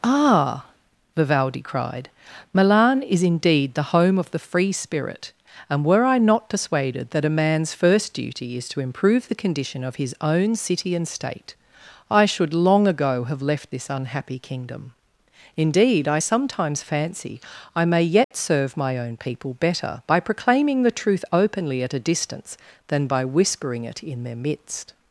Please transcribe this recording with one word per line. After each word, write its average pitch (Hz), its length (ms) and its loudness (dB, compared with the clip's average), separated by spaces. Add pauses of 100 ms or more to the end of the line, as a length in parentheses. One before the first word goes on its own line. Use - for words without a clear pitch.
"Ah," 226 600 2 (500)
Vivaldi 135 460 0
cried, 127 480 -8 (440)
"Milan 220 500 6
is 175 180 0
indeed 160 540 2
the 147 180 -2
home 180 240 4
of 180 140 -4
the 160 80 -6
free 190 320 -2
spirit, - 600 -8 (380)
and 143 160 0
were 190 180 4
I 262 140 2
not 220 320 4
persuaded 131 640 -4
that 151 140 0
a 156 120 2
man's 156 380 0
first 190 360 2
duty 123 460 -8
is 120 120 -10
to - 100 -6
improve 190 480 0
the - 100 -4
condition 143 460 -4
of 127 140 -6
his 131 220 -4
own 180 360 0
city 180 400 -4
and 170 120 -4
state, - 460 -10 (560)
I 208 160 6
should 180 260 -2
long 185 360 4
ago 135 380 0
have 135 180 -6
left 143 300 -4
this - 180 -10
unhappy 131 500 -8
kingdom; 123 540 -12 (640)
indeed 160 500 4
I 151 140 0
sometimes 190 640 -2
fancy 147 580 -4 (340)
I 165 100 2
may 170 180 4
yet 170 340 2
serve 139 400 0
my 131 220 -2
own 117 180 -6
people 127 380 -8
better - 500 -4
by 165 140 2
proclaiming 262 640 0
the 240 100 4
truth 196 400 0
openly 170 480 0
at 127 140 -4
a 127 100 -6
distance - 500 -4 (340)
than 143 180 0
by 131 180 0
whispering 131 600 -2
it - 180 -12
in 120 220 -10
their 117 120 -10
midst." - 560 -8 (180)